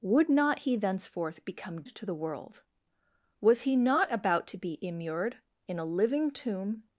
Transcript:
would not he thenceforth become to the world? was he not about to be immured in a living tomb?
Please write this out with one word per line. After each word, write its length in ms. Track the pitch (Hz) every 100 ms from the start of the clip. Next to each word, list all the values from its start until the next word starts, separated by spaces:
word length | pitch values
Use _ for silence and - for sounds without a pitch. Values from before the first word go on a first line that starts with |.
would 280 | 190 254 320
not 300 | 285 294 -
he 160 | 277
thenceforth 680 | 240 196 190 - 180 160 160
become 380 | - 180 196 165
to 220 | 147 -
the 100 | 185
world? 480 | 160 160 143 - - _ _ _ _ _ _ _ _
was 160 | 208 233
he 160 | 269 262
not 340 | 247 294 381
about 360 | 220 220 226 -
to 100 | 185
be 220 | 180 156
immured 560 | 180 170 165 160 214 - _ _ -
in 120 | 175
a 60 |
living 460 | 165 170 226 285 302
tomb? 540 | 285 240 190 196 220 _